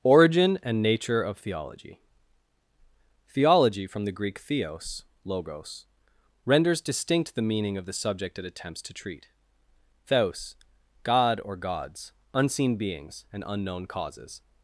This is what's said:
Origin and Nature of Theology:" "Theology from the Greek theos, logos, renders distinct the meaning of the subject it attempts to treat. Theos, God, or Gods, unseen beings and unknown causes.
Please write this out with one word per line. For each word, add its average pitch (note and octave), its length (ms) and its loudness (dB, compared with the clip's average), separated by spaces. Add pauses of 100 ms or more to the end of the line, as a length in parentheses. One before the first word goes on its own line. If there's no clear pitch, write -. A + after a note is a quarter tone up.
Origin E3 600 8
and A2 180 0
Nature A2+ 400 2
of G2+ 160 -6
Theology:" D#2 600 -10 (1300)
"Theology C3+ 560 4
from G#2 220 -6
the G2 80 -2
Greek G2+ 260 -6
theos, F2+ 640 -6 (220)
logos, D#2 640 -8 (580)
renders D#3+ 340 4
distinct - 560 -2
the A#2+ 60 -2
meaning G#2+ 340 0
of F#2+ 100 -6
the F#2+ 60 -10
subject F#2+ 480 -4
it F2+ 60 -10
attempts - 380 -12
to - 100 -16
treat. - 340 -12 (760)
Theos, - 500 -2 (480)
God, A#2+ 400 2
or G2 140 -8
Gods, F2 560 -8 (200)
unseen C3 440 2
beings E2+ 560 -6
and G2+ 120 -8
unknown F#2+ 420 -6
causes. - 520 -10 (240)